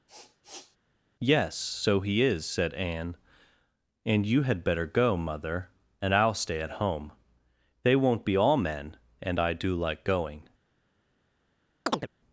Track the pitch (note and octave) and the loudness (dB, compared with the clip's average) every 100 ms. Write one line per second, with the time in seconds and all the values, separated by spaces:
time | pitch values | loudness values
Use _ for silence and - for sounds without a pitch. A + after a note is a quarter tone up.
0 | _ - - _ - - - _ _ _ | _ -20 -20 _ -20 -20 -20 _ _ _
1 | _ _ B2 D3 G2 - - - - G2 | _ _ 2 2 2 -4 -8 -2 2 2
2 | G2 G#2 C3 F2 - - E2+ - F#2 E2 | 2 2 2 0 -4 -2 -2 -2 -4 -4
3 | E2+ F2 _ _ _ _ _ _ _ _ | -6 -10 _ _ _ _ _ _ _ _
4 | A2+ G#2+ G#2 B2+ C3 G2 E2+ E2 E2 A#2+ | 0 0 2 0 2 0 0 -2 0 2
5 | A#2+ F2+ E2 D2+ D#2+ F2 F2+ _ _ _ | 2 0 -2 -6 -4 -6 -8 _ _ _
6 | G2 G2 A2+ G#2+ - D#2+ D#2 - G2+ D#2 | 2 4 2 0 -6 -4 -6 -2 -2 -2
7 | D2+ - _ _ _ _ _ _ B2 C3+ | -8 -16 _ _ _ _ _ _ 2 4
8 | C3 A2+ - F#2+ A2+ D3+ E2 D2+ D2 - | 4 2 2 4 4 4 0 -4 -10 -16
9 | _ _ F#2 F2 E2+ E2 F#2+ F2 E2 D2+ | _ _ -4 0 0 -2 -2 -2 -2 -2
10 | - F#2+ D#2 D2+ - _ _ _ _ _ | 0 0 -2 -10 -20 _ _ _ _ _
11 | _ _ _ _ _ _ _ _ - D3 | _ _ _ _ _ _ _ _ -6 -4
12 | - _ _ | -6 _ _